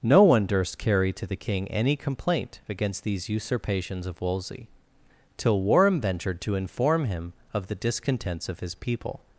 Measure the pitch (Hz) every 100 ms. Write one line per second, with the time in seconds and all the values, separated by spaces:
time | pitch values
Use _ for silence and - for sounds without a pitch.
0 | 113 156 202 117 98 98 92 - 113 98
1 | 95 - 92 98 - 98 98 104 123 147
2 | - 131 - 160 95 - - 98 104 92
3 | 107 98 - 107 - 123 - 95 - 92
4 | 90 87 92 92 92 - 117 - _ _
5 | _ _ _ - 123 101 98 147 196 175
6 | 110 90 98 87 - 98 92 - 135 165
7 | 127 87 85 - _ 104 92 95 117 -
8 | - 127 95 85 - 85 90 - - 120
9 | - - _